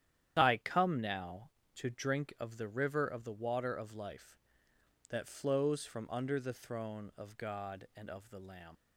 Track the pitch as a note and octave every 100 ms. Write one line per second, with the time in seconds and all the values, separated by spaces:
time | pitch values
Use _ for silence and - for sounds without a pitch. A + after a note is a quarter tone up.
0 | _ _ _ - C3 A#2 - F3+ F#3 C#3+
1 | G#2+ F#2+ F2+ F#2 A#2 _ _ - B2+ A#2+
2 | C3+ C#3 C#3+ - A#2 A#2 A2 A2+ C#3 D3
3 | C#3+ A#2+ A#2 G#2 A#2 B2 B2 G2+ A2 A2
4 | G2+ C#2+ - - _ _ _ _ _ _
5 | _ A#2 - - C#3+ C#3 C#3+ D3 - A#2
6 | A2 A#2+ C3 C#3+ B2+ A#2 - A#2 A2 G#2+
7 | G#2 - G#2 G#2+ A2 G2+ G2+ G2 - -
8 | G#2 F#2+ G#2 G2 F#2+ F#2 E2 E2 _